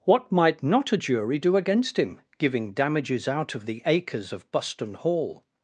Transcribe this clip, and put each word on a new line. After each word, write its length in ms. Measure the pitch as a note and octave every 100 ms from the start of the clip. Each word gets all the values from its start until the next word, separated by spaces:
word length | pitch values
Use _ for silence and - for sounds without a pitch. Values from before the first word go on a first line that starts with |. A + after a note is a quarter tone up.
What 280 | - A#3+ -
might 320 | F3+ E3 D#3
not 280 | C3+ A#3 C#4
a 60 | G3
jury 420 | - A#2+ G#2+ D3
do 200 | F3 F#3+
against 400 | F#3+ G#3 B3+ -
him, 240 | A2 E2+ _ _
giving 340 | C#3+ B2+ A2
damages 560 | F#2+ C#3+ D3+ C#3 B2 -
out 260 | C#3+ D#3
of 120 | A#2+ G#2
the 160 | A2+
acres 480 | - E3+ F3 A2+ F#2+
of 180 | G2 _
Buston 440 | D3 - - A2
Hall? 500 | G2 E3 E3+ A#2 D#2+ _ _